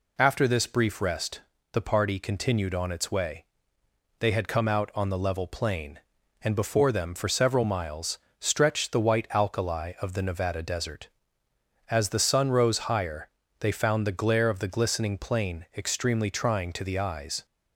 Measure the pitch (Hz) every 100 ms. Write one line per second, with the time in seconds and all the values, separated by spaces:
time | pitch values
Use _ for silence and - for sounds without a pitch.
0 | _ - 135 - 131 120 - 123 113 -
1 | 92 82 - - _ _ _ 113 - 107
2 | 101 98 - 101 - 113 95 90 90 85
3 | - 101 85 82 _ _ _ _ _ _
4 | _ _ 117 107 101 120 110 107 104 -
5 | 98 92 95 92 90 - 113 90 71 73
6 | _ _ _ _ 110 107 104 143 143 104
7 | 85 87 95 - 131 127 110 92 82 76
8 | - - _ _ - - 147 - - 123
9 | 110 113 - 107 104 - 90 82 85 -
10 | 98 98 95 87 90 82 82 87 82 73
11 | - _ _ _ _ _ _ _ - 113
12 | 101 107 - 135 139 127 120 107 - 113
13 | 87 78 - _ _ _ 107 - 113 110
14 | 104 90 110 113 117 98 98 113 113 -
15 | 107 98 - 117 98 82 - - - -
16 | 123 113 104 - 123 104 90 - 95 92
17 | 98 78 73 - _ _ _